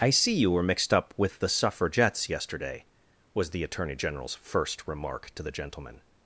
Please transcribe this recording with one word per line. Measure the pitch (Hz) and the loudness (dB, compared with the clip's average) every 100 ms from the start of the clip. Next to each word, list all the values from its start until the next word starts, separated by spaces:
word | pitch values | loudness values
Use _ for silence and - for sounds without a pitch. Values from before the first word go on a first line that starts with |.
"I | 123 | 4
see | 139 247 | 4 2
you | 208 101 | 4 4
were | 87 | 4
mixed | 90 90 - | 2 2 4
up | 95 - | 4 2
with | - 98 - | 0 0 0
the | 95 | -2
suffragettes | - 110 - 85 120 117 - - | 2 0 2 0 4 2 2 -4
yesterday," | 76 - 78 67 62 _ _ _ _ _ | -4 -4 -6 -8 -10 _ _ _ _ _
was | 107 82 | -2 -2
the | 87 | -2
Attorney | 80 - 82 | -4 -2 -4
General's | 67 82 71 62 | -2 -4 -4 -8
first | - - 90 78 - - | -10 -2 -2 0 -6 -8
remark | 76 73 - - | -6 -6 -8 -12
to | - | -10
the | 76 | -8
gentleman. | - 71 - 62 - _ _ | -8 -10 -10 -14 -18 _ _